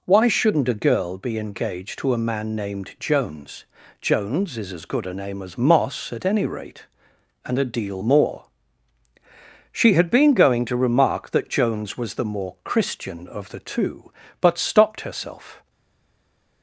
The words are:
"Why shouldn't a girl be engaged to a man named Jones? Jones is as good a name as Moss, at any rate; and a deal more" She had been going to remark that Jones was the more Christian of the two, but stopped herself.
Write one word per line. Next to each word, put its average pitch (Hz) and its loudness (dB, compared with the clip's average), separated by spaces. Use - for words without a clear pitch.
"Why 220 6
shouldn't 160 2
a 120 0
girl 101 0
be 113 -4
engaged 101 -6
to 131 0
a 117 0
man 107 -2
named 101 -6
Jones? 87 -4
Jones 131 -2
is 92 -6
as 85 -10
good 127 -4
a 90 -6
name 98 -6
as 92 -10
Moss, 127 0
at 117 -8
any 196 0
rate; 71 -10
and 127 -2
a 139 0
deal 101 -4
more" 120 2
She 220 4
had 170 4
been 277 6
going 127 4
to 123 -2
remark 120 2
that - 0
Jones 113 -2
was 113 -6
the 123 -2
more 101 -4
Christian 90 -4
of 101 -10
the 101 -10
two, - -6
but 175 4
stopped - 2
herself. - -12